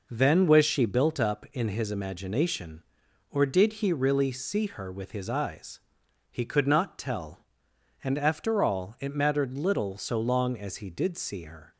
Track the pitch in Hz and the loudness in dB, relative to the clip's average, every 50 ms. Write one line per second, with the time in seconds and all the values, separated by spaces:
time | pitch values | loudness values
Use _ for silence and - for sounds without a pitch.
0 | _ _ 120 110 131 139 156 185 190 160 156 156 147 - - - 123 104 101 123 | _ _ 0 2 4 4 6 4 6 8 8 8 6 4 2 0 0 2 4 2
1 | 139 160 - - 120 104 104 - - - _ 131 117 107 98 113 113 101 104 101 | 2 2 2 0 0 0 0 -4 -10 -10 _ -4 -2 -2 0 -2 -2 -2 -2 -4
2 | 98 95 92 85 98 92 101 123 165 175 - - 90 80 78 80 _ _ _ _ | -4 -4 -6 -6 -6 -2 0 0 0 0 -2 -6 -8 -12 -14 -16 _ _ _ _
3 | _ _ _ _ _ _ - 143 143 135 135 180 202 220 214 - 220 196 170 135 | _ _ _ _ _ _ 0 0 0 2 4 2 2 2 2 -2 0 0 2 2
4 | 127 135 139 139 139 135 127 - - - - 208 220 196 - - 98 92 92 95 | 2 2 4 2 2 0 -2 -6 -10 -4 -2 -2 -2 -2 -6 -8 -10 -8 -6 -8
5 | 92 - - 104 92 104 120 143 147 98 78 78 - - - - _ _ _ _ | -8 -6 -8 -6 -4 -4 -2 -2 -4 -4 -6 -10 -16 -18 -18 -20 _ _ _ _
6 | _ _ _ _ _ _ _ - 120 123 - 143 131 139 147 156 196 160 _ - | _ _ _ _ _ _ _ -6 -6 0 0 0 2 4 2 2 2 0 _ -10
7 | - 143 120 92 82 78 80 _ _ _ _ _ _ _ _ _ _ _ _ _ | -6 -4 -4 -4 -6 -8 -14 _ _ _ _ _ _ _ _ _ _ _ _ _
8 | - 135 135 143 143 151 160 - - 226 226 208 160 113 101 95 92 98 113 _ | -4 -2 -2 2 0 0 0 0 -2 -2 0 2 2 2 2 0 -4 -6 -8 _
9 | 139 139 139 143 143 151 143 147 143 127 131 139 151 190 196 143 107 98 95 101 | -8 -6 -2 2 2 2 2 2 0 -2 -2 -2 0 0 2 2 0 -2 -4 -8
10 | - - 123 110 113 120 127 127 127 127 127 110 104 98 - - 104 95 85 - | -6 -2 -2 0 2 2 2 2 2 0 -2 -4 -6 -8 -8 -8 -10 -10 -4 -2
11 | 156 190 170 - - - 104 90 82 78 80 80 78 - _ | -2 -2 -2 -6 -8 -8 -8 -8 -8 -10 -14 -16 -18 -20 _